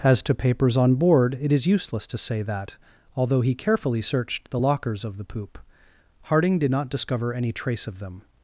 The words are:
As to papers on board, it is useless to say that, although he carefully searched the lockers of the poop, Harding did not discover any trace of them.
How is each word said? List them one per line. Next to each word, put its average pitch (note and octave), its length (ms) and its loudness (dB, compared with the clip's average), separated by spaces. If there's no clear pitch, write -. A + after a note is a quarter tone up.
As C3 200 4
to C3 100 0
papers B2 440 2
on B2+ 180 6
board, C3+ 440 4
it C#3+ 120 0
is C#3 160 2
useless F3+ 400 0
to - 100 -6
say A2 240 -4
that, G2 340 -6
although B2+ 260 2
he B2+ 120 2
carefully B2+ 480 0
searched - 480 -4
the B2 100 -4
lockers A#2+ 460 -2
of G2+ 140 -10
the G2+ 80 -10
poop, - 340 -12
Harding F3 360 2
did C3+ 140 2
not C3 200 -2
discover A#2+ 440 -4
any A#2+ 200 -4
trace - 340 -6
of F#2+ 120 -10
them. F#2+ 240 -12